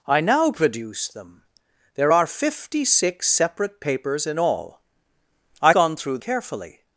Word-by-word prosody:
I 140 +2 +3
now 285 - +3
produce 115 - -3
them. 90 -3 -20 0.5
There 145 +3 +3
are 170 0 +5
fifty 300 0 -4
six 180 -9 +3
separate 205 +5 0
papers 140 +1 -3
in 155 +1 -4
all. 170 - -3 0.8
I - - +7
gone 165 -4 +4
through 135 -3 -6
carefully. 245 - -8
165 Hz, 140 wpm, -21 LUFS, -, 0.8 s, I